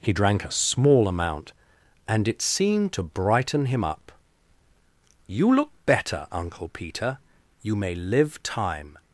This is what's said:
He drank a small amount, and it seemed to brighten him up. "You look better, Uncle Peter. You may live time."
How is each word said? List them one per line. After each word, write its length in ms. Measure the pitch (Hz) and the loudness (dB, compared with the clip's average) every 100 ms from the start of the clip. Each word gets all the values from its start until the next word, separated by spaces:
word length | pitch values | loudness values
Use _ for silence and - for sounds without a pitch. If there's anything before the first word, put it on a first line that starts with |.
He 120 | - | 0
drank 300 | 92 101 101 | 2 2 2
a 80 | - | -2
small 560 | - - - 139 135 101 | -4 -2 2 6 6 4
amount, 460 | 90 85 76 - _ _ _ _ _ - | 0 -2 -4 -10 _ _ _ _ _ -2
and 200 | 110 107 | 0 0
it 140 | - | -2
seemed 520 | - - 202 208 202 | -4 0 0 0 -2
to 100 | - | -4
brighten 640 | 85 - 95 120 131 147 | -6 -2 2 2 2 -2
him 180 | 135 127 | 0 -2
up. 280 | 82 76 - - _ _ _ _ _ _ _ _ _ _ - | -2 -6 -14 -20 _ _ _ _ _ _ _ _ _ _ -8
"You 260 | 98 208 | 2 4
look 180 | 262 294 - - | 4 2 -4 0
better, 420 | 113 - 78 71 | 2 0 -8 -6
Uncle 380 | 90 85 - 85 | -6 -6 -10 -12
Peter. 480 | - 85 - 120 135 _ _ _ _ | -10 -10 -6 -6 -8 _ _ _ _
You 140 | 107 | -6
may 200 | 104 95 | -4 -4
live 460 | 87 90 123 151 - | -6 -2 2 0 -2
time." 560 | - - 98 78 73 73 _ | -10 -4 -4 -4 -10 -20 _